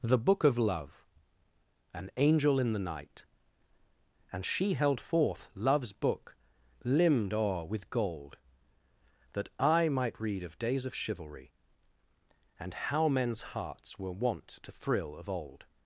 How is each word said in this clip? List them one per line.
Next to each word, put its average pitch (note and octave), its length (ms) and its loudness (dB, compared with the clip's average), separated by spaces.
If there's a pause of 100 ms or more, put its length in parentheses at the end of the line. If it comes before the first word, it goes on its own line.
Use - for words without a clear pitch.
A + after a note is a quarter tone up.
The A#2+ 140 6
Book C#3+ 260 4
of C3 140 6
Love F2+ 480 -2 (880)
an F2 240 -8
angel D3 400 4
in B2 160 2
the G#2 60 0
night, D#2+ 460 -8 (1080)
And F#2+ 120 -6
she G3 280 0
held C#3+ 260 2
forth C#3+ 540 0
Love's C3 400 0
book, - 420 -4 (480)
limned C3 500 4
o'er G2+ 320 0
with G2+ 240 -6
gold, E2 480 -4 (960)
That G2+ 160 -4 (100)
I D#3+ 300 4
might B2+ 300 0
read G2+ 240 -2
of F2 140 -10
days B2+ 300 -2
of - 80 -8
chivalry D2+ 560 -6 (1080)
And F#2 140 -6
how D#3 360 0
men's B2+ 320 0 (120)
hearts - 460 -8
were F#2 140 -4
wont G#2 500 -4
to - 80 -14
thrill F2+ 440 -2
of D#2+ 140 -10
old. D#2 360 -8 (200)